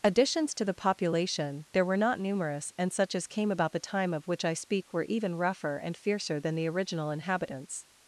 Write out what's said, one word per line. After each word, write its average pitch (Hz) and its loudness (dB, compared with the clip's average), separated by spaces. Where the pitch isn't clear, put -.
Additions 269 4
to 220 -2
the 190 0
population 165 0
there 185 6
were 190 2
not 214 2
numerous, 180 -2
and 180 2
such - 0
as 180 -2
came 214 0
about 170 0
the 165 -2
time 190 -2
of 151 -4
which 175 -2
I 165 2
speak - -4
were 165 0
even 208 -2
rougher 170 -2
and 170 -6
fiercer 202 -2
than 160 -2
the 160 0
original 165 -2
inhabitants. 151 -4